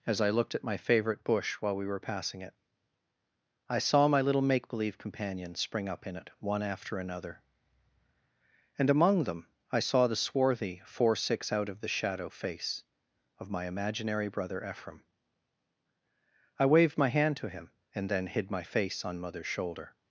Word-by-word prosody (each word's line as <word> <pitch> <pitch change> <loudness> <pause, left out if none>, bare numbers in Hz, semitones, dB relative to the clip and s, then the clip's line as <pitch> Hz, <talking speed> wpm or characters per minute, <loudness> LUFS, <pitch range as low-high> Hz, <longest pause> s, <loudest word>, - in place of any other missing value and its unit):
As 110 -2 0
I 105 -1 +4
looked 115 +2 +1
at - - -3
my 110 -6 -2
favourite 110 +1 +2
bush 110 -4 +1
while 105 -2 -2
we 100 0 -4
were 100 0 -3
passing - - -5
it, - - -13 1.1
I - - +1
saw 145 0 +6
my 145 -2 +5
little 140 0 +3
make 135 -2 +2
believe 110 -4 -3
companions 95 -5 -7
spring 105 -3 -2
up 95 0 -7
in 95 - -7
it - - -12
one 105 0 -2
after 100 +1 -5
another. 90 -1 -8 1.4
And 140 0 +4
among 165 +4 +6
them 85 -3 -6 0.2
I - - +3
saw 125 -1 +5
the 115 - -2
swarthy 115 -8 +1
four 115 -2 +3
six - - -1
OUT 105 -1 0
OF 100 +2 -10
THE - - -5
SHADOW - - -2
face - - -5 0.5
of 100 - -12
my 90 -2 -3
imaginary 105 +3 -2
brother 95 -2 -5
Ephraim. - - -11 1.5
I 135 - +4
waved 160 +2 +7
my 140 -3 +5
hand 150 +2 +3
to 110 - -6
him, 90 -2 -12 0.2
and 95 0 -4
then 95 -2 0
hid 100 +2 -3
my 90 -3 -3
face 95 +3 -2
on 90 0 -5
mother's 90 -1 -7
shoulder. 85 -2 -5
105 Hz, 175 wpm, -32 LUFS, 95-125 Hz, 1.5 s, waved